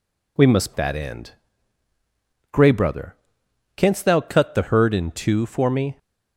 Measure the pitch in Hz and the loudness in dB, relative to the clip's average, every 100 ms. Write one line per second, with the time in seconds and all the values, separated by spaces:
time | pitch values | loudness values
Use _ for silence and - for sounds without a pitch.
0 | _ _ _ - 139 104 - - 71 73 | _ _ _ 2 4 4 0 -6 -6 -6
1 | 69 58 - _ _ _ _ _ _ _ | -10 -12 -18 _ _ _ _ _ _ _
2 | _ _ _ _ _ - 143 110 85 69 | _ _ _ _ _ 4 4 4 -2 -4
3 | - _ _ _ _ _ _ - 190 190 | -14 _ _ _ _ _ _ -2 -2 0
4 | - 165 - 160 147 - - 110 113 104 | 0 0 2 0 0 -4 0 0 2 0
5 | 82 - - 107 90 - 127 131 139 - | -4 -6 -2 -2 -4 -4 -2 -2 -6 -10
6 | _ _ _ | _ _ _